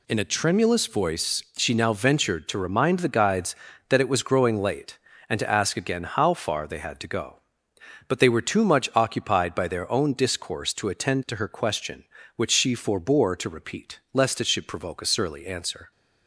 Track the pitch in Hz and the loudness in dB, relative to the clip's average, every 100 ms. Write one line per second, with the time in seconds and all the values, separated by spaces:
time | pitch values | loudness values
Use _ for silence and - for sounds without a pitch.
0 | - 113 98 - 160 190 226 233 - 214 | -2 -2 -2 0 2 4 4 2 0 0
1 | 90 80 - - - - - 113 113 104 | 0 -2 -4 -4 -8 -4 0 2 2 4
2 | 131 147 - 85 - 104 90 104 156 180 | 2 2 0 -4 -4 -6 -2 2 2 2
3 | 170 120 101 95 90 - - - _ 131 | 0 2 2 2 -4 -10 -18 -20 _ 2
4 | 127 135 - 135 120 107 98 76 - - | 4 0 2 4 4 2 -2 -4 -12 -20
5 | _ - - 110 - 104 98 - 92 87 | _ -20 -6 -4 2 2 2 -2 -6 -6
6 | 87 - 160 170 - 76 76 80 80 76 | -4 2 2 2 -4 -4 -4 -8 -10 -12
7 | - 92 67 - _ _ _ _ - - | -8 -8 -8 -16 _ _ _ _ -20 -20
8 | _ 131 127 117 - 208 214 143 - 113 | _ 4 4 4 0 2 4 4 2 0
9 | 113 117 - 95 87 85 87 90 87 120 | 0 -2 0 2 2 -2 -4 -4 -2 0
10 | 147 127 127 - - 76 78 - 104 90 | 0 0 -2 -2 -6 -6 -6 -4 -6 -2
11 | - 135 - 90 107 - 113 - - 67 | -2 -2 -4 -6 -6 -2 -2 -2 -8 -14
12 | _ - - - 113 - 131 120 - 98 | _ -20 -16 -4 0 2 0 -2 -2 -2
13 | 85 147 98 90 101 80 - 87 - - | 2 4 4 0 -6 -10 -12 -14 -14 -20
14 | _ 131 131 - 117 - - - 92 76 | _ 2 2 0 -2 -2 -4 -10 -8 -6
15 | - - 90 71 82 90 82 - - _ | -2 0 -2 -4 -10 -8 -8 -10 -16 _
16 | _ _ | _ _